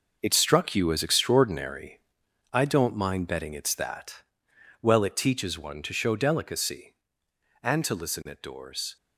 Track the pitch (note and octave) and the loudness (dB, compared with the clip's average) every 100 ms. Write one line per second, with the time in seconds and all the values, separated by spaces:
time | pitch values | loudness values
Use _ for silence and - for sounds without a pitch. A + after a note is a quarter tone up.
0 | _ _ G#2+ - - D#3+ - G2+ E2+ D#2 | _ _ 0 2 6 4 4 0 2 0
1 | - - - B2+ A#2+ D2+ C2+ C#2 - - | 0 0 4 4 4 0 -8 -10 -16 -20
2 | _ _ _ _ _ B2 C#3+ D3 B2 G#2+ | _ _ _ _ _ -2 2 4 2 0
3 | F#2+ F#2+ F2 E2+ D#2 D2+ - - C2+ - | -2 -2 -2 -4 -6 -8 -6 -4 -6 -8
4 | - - _ _ _ _ - _ A2+ A2+ | -14 -20 _ _ _ _ -20 _ 4 6
5 | G2 - C3+ B2+ F#2 E2 D2+ D2 - - | 4 0 0 0 -4 -6 -10 -10 -8 -4
6 | A#2+ G#2+ C#3 D#3+ - E2 - C2+ - _ | -2 0 2 0 -2 -6 -6 -6 -16 _
7 | _ _ _ _ _ _ A#2 D3+ D#3 F#2+ | _ _ _ _ _ _ -2 0 -2 -4
8 | E2 - D2 C#2+ - C2 C2 C2+ - - | -4 -6 -8 -12 -14 -14 -12 -8 -10 -12
9 | _ | _